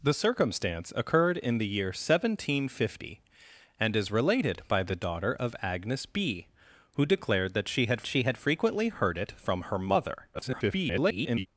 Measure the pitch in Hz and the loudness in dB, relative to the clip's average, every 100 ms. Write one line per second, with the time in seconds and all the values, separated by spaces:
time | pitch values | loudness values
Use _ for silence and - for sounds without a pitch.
0 | 147 147 214 254 139 - 95 82 - 113 | 2 2 0 2 0 2 -2 -2 -4 -6
1 | - 160 170 170 123 117 107 101 95 - | 2 4 4 0 0 0 0 0 -2 -4
2 | - 165 233 - - 143 135 - 113 - | 2 2 2 -2 -2 -2 -2 -2 -2 -2
3 | - - _ _ - - - _ 110 107 | -14 -16 _ _ -20 -20 -20 _ 0 2
4 | 98 110 143 254 147 87 - 98 92 90 | 2 2 2 2 0 -4 0 0 2 -2
5 | 90 85 98 - 120 - 98 90 98 131 | -2 -2 -2 -2 -4 -4 -4 -4 -4 -6
6 | - 202 180 90 - _ - - _ - | -4 -4 -4 -6 -12 _ -20 -20 _ -2
7 | 143 196 - 98 95 104 - - 117 120 | 2 2 4 2 4 0 -2 -2 0 0
8 | - 135 123 123 - 156 226 208 226 - | 0 0 2 0 0 2 0 0 -2 0
9 | 95 85 104 - - 92 - 98 95 98 | 0 0 -6 -4 -2 -2 -2 -4 2 2
10 | - - - - - 131 104 190 156 92 | 2 -10 -10 -10 -6 -2 0 0 0 0
11 | 175 185 143 113 95 | 0 0 -2 -2 -4